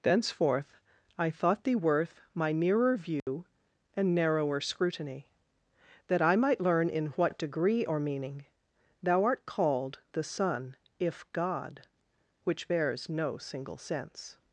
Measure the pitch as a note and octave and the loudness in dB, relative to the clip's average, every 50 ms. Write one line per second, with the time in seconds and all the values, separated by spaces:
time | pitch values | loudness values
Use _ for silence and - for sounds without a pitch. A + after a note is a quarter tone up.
0 | - E3+ F3 A3+ A3 - - - E3+ C#3+ B2+ C3+ C#3+ _ - _ _ _ _ _ | 4 4 4 4 2 -2 -2 0 2 2 2 0 -2 _ -18 _ _ _ _ _
1 | _ _ _ - E3+ E3 D#3+ - - E3+ G3+ - _ C4 B3+ A3 E3 D#3+ D3 D3 | _ _ _ -2 -2 -2 0 2 2 2 2 2 _ 0 0 2 4 4 4 4
2 | E3+ - - - - _ _ E3+ D#3+ D#3 D#3 D#3+ E3+ F3 G3+ A3+ B3 B3+ B3+ G#3 | 2 -2 -6 -20 -20 _ _ -2 0 0 0 2 2 2 2 4 2 2 0 -2
3 | D#3+ E3+ D#3+ C#3+ _ C3+ C3 E3 F3+ _ _ _ _ _ _ _ _ _ _ G3 | -4 -4 -6 -4 _ -4 -6 -6 -10 _ _ _ _ _ _ _ _ _ _ 0
4 | G3 F#3 F3 F3 E3 D#3+ D#3 D#3 D3+ D3 C#3+ C#3+ - - - - F3+ F3+ - - | 2 2 4 4 4 2 2 2 2 0 0 -2 -2 -6 -2 -2 -2 -2 -2 -4
5 | D3+ C#3 C3 C#3 - _ _ _ _ _ _ _ _ _ _ _ _ - - - | -10 -10 -10 -12 -14 _ _ _ _ _ _ _ _ _ _ _ _ -20 -20 -20
6 | _ - F3+ E3+ D#3 D#3+ F#3 G#3+ B3+ C#4 C4+ - F3+ F#3 E3+ E3 E3 E3+ - D#3 | _ -2 0 4 4 4 4 4 4 2 2 2 2 2 4 4 2 2 0 0
7 | D#3 D3+ - - F3 E3 - - E3+ D3 C3+ D#3+ E3+ G3 A3+ A#3 - - D#3 D3+ | -2 -2 0 2 0 0 0 -4 -6 -6 -2 0 2 2 2 2 0 0 -2 -2
8 | D3 D3 C#3+ C#3 C3+ C3+ C#3 C#3 C#3 _ _ _ _ _ _ _ _ _ _ _ | -2 -2 -4 -4 -6 -8 -10 -12 -16 _ _ _ _ _ _ _ _ _ _ _
9 | - F3 F3 F#3 G3+ A#3 C4+ - _ - - - F3+ D3+ C3+ B2+ C3+ C3+ - - | 0 2 2 4 4 2 0 -2 _ -8 -2 0 2 2 2 0 -2 -6 -10 -14
10 | _ _ - D#3+ D#3 - - - G3 F#3 C#3+ B2 C3 C3 C3 _ _ _ _ _ | _ _ -6 -4 -4 -4 -4 -2 -2 -2 -2 -4 -6 -10 -14 _ _ _ _ _
11 | F3+ E3+ - - - _ - E3+ E3+ F#3 F3 C3+ - - C#3 - - _ _ _ | -2 -2 -2 -6 -16 _ -6 -4 -4 -2 -4 -6 -6 -10 -14 -18 -20 _ _ _
12 | _ _ _ _ _ _ _ _ _ F3+ E3 - - _ F3 E3+ D#3 C#3 A#2+ B2+ | _ _ _ _ _ _ _ _ _ -4 -4 -4 -4 _ -2 0 0 0 -2 -4
13 | - - D#3+ D#3 D#3+ C#3 - - - - - C3+ C3+ - E2 - - - E3+ C#3 | -6 -6 -4 -2 -2 -4 -4 -6 -10 -10 -10 -10 -10 -10 -12 -14 -8 -6 -6 -6
14 | - - _ - - - - _ _ _ | -6 -10 _ -18 -20 -20 -20 _ _ _